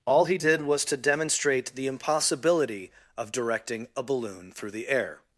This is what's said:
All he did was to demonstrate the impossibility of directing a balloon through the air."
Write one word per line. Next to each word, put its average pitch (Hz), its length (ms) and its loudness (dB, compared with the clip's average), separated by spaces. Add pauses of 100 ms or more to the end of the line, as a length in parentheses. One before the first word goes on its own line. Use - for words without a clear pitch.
All 147 200 6
he 180 120 0
did 156 260 4
was 143 240 2
to 143 120 0
demonstrate 143 760 0
the 131 120 -4
impossibility 139 1040 0 (260)
of 110 140 -8
directing 117 680 -4
a 135 60 -4
balloon 107 480 -6
through 104 200 -10
the 113 180 -10
air." 110 320 -2 (160)